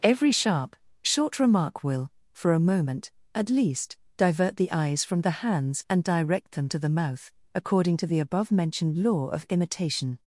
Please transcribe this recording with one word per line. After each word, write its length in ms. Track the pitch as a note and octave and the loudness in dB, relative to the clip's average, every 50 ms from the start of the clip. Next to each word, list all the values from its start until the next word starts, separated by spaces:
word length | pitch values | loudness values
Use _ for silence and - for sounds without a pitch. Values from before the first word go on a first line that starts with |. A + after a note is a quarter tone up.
| - | 4
Every 280 | G#3 B3+ B3+ D4 D4 | 4 4 4 2 2
sharp, 480 | A#3+ - - A3 F3+ C#3+ C3 - - _ - - - _ | 2 2 2 2 0 0 -2 -4 -10 _ -20 -20 -20 _
short 360 | - - - D4 D4+ D4 - - | -4 -2 0 0 -2 -2 0 2
remark 440 | C4+ A#3+ G#3+ F#3+ D#3 - - - - | 4 4 4 4 2 0 -4 -4 -4
will, 260 | C#3 C3+ C3 C3 C#3 _ - _ _ | -2 -2 -2 -4 -8 _ -20 _ _
for 220 | _ - - F3 E3 | _ -2 0 2 4
a 60 | E3 | 4
moment, 520 | E3 F3+ F#3+ F#3 D#3 C3+ C3 - - - _ - - _ _ | 4 4 2 2 0 -2 -4 -6 -8 -14 _ -20 -20 _ _
at 140 | A3 G#3 A3+ | -6 -2 0
least, 480 | B3+ C#4 B3+ E3 C3 - - - - _ - - _ | 2 2 2 0 0 -4 -8 -10 -14 _ -20 -20 _
divert 400 | - F#3+ F3+ E3 D#3+ F#3 F#3+ - | 2 2 2 4 2 0 0 0
the 160 | - F#3 F3+ | -2 -2 0
eyes 320 | - E3 D3+ D3 C#3+ C#3+ - | 0 -2 0 0 -2 -2 -2
from 160 | - F3+ F3 | -2 -2 0
the 200 | E3 F#3+ D#3 - | 0 0 -2 -2
hands 420 | - A#3 G3 D3+ C3+ C3+ C#3 - - _ | -2 -2 -2 0 -2 -2 -4 -6 -4 _
and 120 | F#3+ F#3 | 0 0
direct 500 | E3 - F3 E3 D#3+ D3+ F3+ F#3+ _ _ | 2 2 0 0 2 0 -2 -4 _ _
them 180 | - D3+ C#3 C3+ | -6 -4 -4 -2
to 100 | - D#3 | -4 -2
the 100 | D3 D3+ | -2 0
mouth, 420 | D#3 E3 E3 C#3+ B2+ B2+ - - _ _ - _ _ | 0 0 -2 -2 -4 -8 -12 -20 _ _ -20 _ _
according 440 | C#3 - - G3+ F#3+ F3 F3 E3+ | -8 -2 0 0 2 2 2 0
to 80 | D#3 - | 0 0
the 140 | E3 E3+ D#3+ | 0 0 0
above 300 | D3+ - - F#3 G#3+ - | 0 0 -2 -4 0 0
mentioned 540 | G#3+ F#3 E3+ D#3+ - - E3+ D#3+ D3+ E3+ G3 | 0 0 0 -2 -2 -2 -2 -2 0 0 0
law 240 | A#3 G#3+ D#3 C3 | 0 0 0 0
of 180 | - - D#3 - - | -2 -4 -6 -4 -2
imitation." 680 | F#3 F3 F3 E3 - - F3+ D3+ - - C#3 B2+ B2 - _ _ _ | 0 0 0 -2 -2 -4 -4 -4 -2 -4 -4 -6 -6 -8 _ _ _